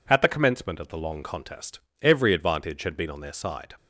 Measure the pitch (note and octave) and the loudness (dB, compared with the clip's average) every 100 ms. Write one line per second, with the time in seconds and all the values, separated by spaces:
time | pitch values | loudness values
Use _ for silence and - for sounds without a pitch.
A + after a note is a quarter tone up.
0 | - C#3 - D#3 C#3 B2 - E2+ D#2+ E2 | 4 4 4 4 2 2 -6 -8 -8 -6
1 | D#2+ D#2 D2 E2 - - - - _ _ | -6 -8 -8 -10 -10 -14 -14 -18 _ _
2 | D3 D3+ A#2+ E2+ E2+ D#2 E2 C#2+ F#2 D#2 | 4 6 4 4 2 0 -4 -6 -6 -4
3 | E2 D2 D2 - G2 D2+ - - | -8 -8 -12 -8 -8 -8 -14 -20